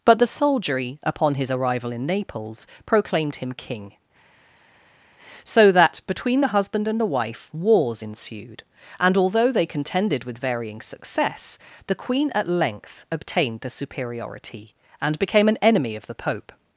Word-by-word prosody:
But 230 -1 +8
the 245 - +5
soldiery, 150 - +1
upon 155 -2 0
his 135 -1 -2
arrival 125 -2 -1
in 120 +3 -6
Naples, 115 - -5 0.2
proclaimed 165 -9 +1
him 130 0 -7
king; 110 -5 -11 1.5
so 210 -4 +7
that 175 -3 +6
between 250 +8 0
the 270 -5 +1
husband 210 +1 0
and 220 +1 -1
the 225 - +2
wife 115 - -4
wars 155 - +2
ensued; 110 0 -7 0.3
and 185 +1 +4
although 225 +7 +3
they 195 -8 +2
contended 155 - -2
with 120 -1 -10
varying 120 -4 -4
success, - - -1 0.3
the 195 - 0
queen 270 +7 -1
at 210 -4 0
length 165 -12 -3
obtained 145 -6 -1
the 130 - -6
superiority, 120 -5 -5 0.3
and 150 +1 -1
became 210 +2 +4
an 215 - +2
enemy 195 - +4
of 110 - -12
the - - -10
pope. - - -6
155 Hz, 150 wpm, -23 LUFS, -, 1.5 s, But